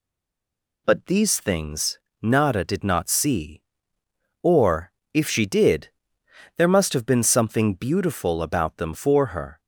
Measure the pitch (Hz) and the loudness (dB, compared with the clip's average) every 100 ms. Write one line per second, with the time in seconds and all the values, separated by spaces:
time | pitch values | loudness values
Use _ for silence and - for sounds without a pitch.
0 | _ _ _ _ _ _ _ _ - 107 | _ _ _ _ _ _ _ _ -2 -2
1 | - 196 214 - - 85 78 78 - - | 0 -2 0 -2 -2 -4 -6 -6 -8 -8
2 | _ _ 107 135 147 107 85 98 101 85 | _ _ 0 2 2 -2 -4 -4 -2 -2
3 | - - 151 110 76 78 _ _ _ _ | -2 -4 -2 -4 -6 -18 _ _ _ _
4 | _ _ _ _ 160 170 101 80 90 _ | _ _ _ _ 2 4 4 2 -6 _
5 | _ 151 151 - 104 208 170 82 - _ | _ -4 -2 -2 -2 2 2 2 -6 _
6 | _ _ _ - - - 170 196 190 139 | _ _ _ -20 -16 -2 2 4 2 -2
7 | 110 123 113 127 113 117 110 95 120 180 | 0 0 2 2 0 0 0 -2 -4 -2
8 | 180 - 90 82 80 90 80 - 82 78 | -2 -2 -2 -2 -2 -2 -2 -4 -8 -2
9 | 143 143 131 90 69 - | 2 2 2 -4 -10 -16